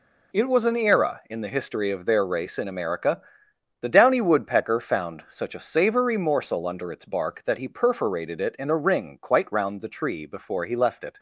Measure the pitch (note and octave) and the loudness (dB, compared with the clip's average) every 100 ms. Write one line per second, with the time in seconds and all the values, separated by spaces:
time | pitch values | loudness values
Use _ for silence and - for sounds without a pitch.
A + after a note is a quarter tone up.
0 | _ _ _ F#3+ C4 B3+ A#3 A#3 G#3+ E3 | _ _ _ -2 2 2 2 2 4 4
1 | D#2 - _ A2+ G2+ C3 - A2 G2+ F#2+ | 4 -2 _ -6 -2 -4 -2 -2 -2 0
2 | F#2 A2 F#2+ F2 F#2 - G#2 F#2 E2+ F2+ | 2 2 2 -2 -2 -6 -6 -4 -4 -2
3 | C#3 E3+ - _ _ _ _ _ B2 F3+ | -2 -2 -10 _ _ _ _ _ 4 6
4 | B3+ B3+ F#3+ D3+ G#2+ A#2+ - A2+ - G#2 | 6 4 4 2 4 0 2 -2 0 -2
5 | F2 D#2+ - - G#2 F2 - D#3 G3+ A#3 | -2 -10 -14 -8 -8 -6 -2 2 2 0
6 | B3 A3 E3 C#3+ - F2+ F2 F2+ F2+ D#2 | -2 -2 0 0 0 -4 -4 -6 -8 -10
7 | - F#2 E2 - - A2+ C3 - A#3+ A#3 | -6 -4 -4 -4 -4 -4 -6 0 0 2
8 | A2+ F2 D#2+ E2 G#2 - C#3 D#3+ D#3+ D#3+ | -2 -2 -4 -4 -4 -4 -2 0 2 0
9 | D#2+ C#2 - C3 F#3+ G#2 G2 G2+ - - | -2 -16 0 0 2 -2 -2 -6 -10 -6
10 | D3 E2+ D2+ F#2+ - F#2+ F2 A#2+ A#2+ - | -6 -4 -8 -14 -6 -6 -2 0 0 0
11 | D2 - | -14 -12